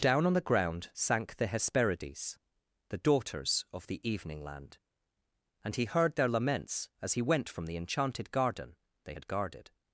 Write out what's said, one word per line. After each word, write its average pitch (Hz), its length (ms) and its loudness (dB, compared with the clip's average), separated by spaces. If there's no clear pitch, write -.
Down 139 240 4
on 180 80 4
the 180 80 4
ground 87 520 2
sank - 420 0
the 113 120 0
Hesperides, 98 880 0
the 101 100 -6
Daughters 117 760 2
of 92 140 -8
the 95 120 -4
Evening 78 320 -4
Land, 71 360 -12
and 110 140 -4
he 123 80 0
heard 165 320 2
their 127 140 2
laments 117 580 0
as - 140 -2
he 120 60 0
went 139 280 2
from 82 160 -6
the 82 100 -6
enchanted 117 560 -2
garden 123 460 -2
they 73 120 -10
had 73 180 -12
guarded. 95 420 -4